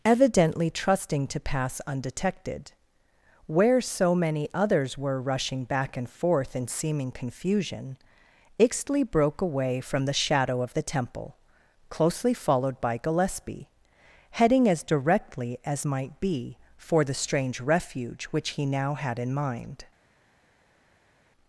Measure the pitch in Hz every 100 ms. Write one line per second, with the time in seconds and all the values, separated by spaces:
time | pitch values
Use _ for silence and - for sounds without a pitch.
0 | 220 233 269 208 160 - 165 - - 190
1 | - 147 135 151 - 139 127 - - 135
2 | 131 - 190 - - 71 - _ _ _
3 | _ _ _ _ - 156 220 254 - -
4 | 175 180 160 156 147 165 208 180 135 -
5 | 139 135 127 131 - 131 123 135 135 -
6 | 123 - 170 156 131 131 120 - 160 151
7 | 131 - 123 - 175 208 160 110 131 131
8 | _ _ _ _ _ - 240 - - 285
9 | 254 156 147 - 185 135 131 127 - 139
10 | 135 139 - 143 127 123 123 - - 139
11 | 123 110 110 - _ _ _ _ _ -
12 | 165 - 240 240 - 131 135 127 120 117
13 | 160 165 190 - - - - _ _ _
14 | _ - _ - 233 262 240 165 - 151
15 | 131 208 - - 120 123 - 143 147 135
16 | 135 - 196 147 127 123 - - - 160
17 | 143 131 - 147 131 120 123 170 - 135
18 | 117 - - 156 - - 139 135 135 143
19 | 143 117 123 139 143 120 113 139 - _
20 | _ _ _ _ _ _ _ _ _ _
21 | _ _ _ _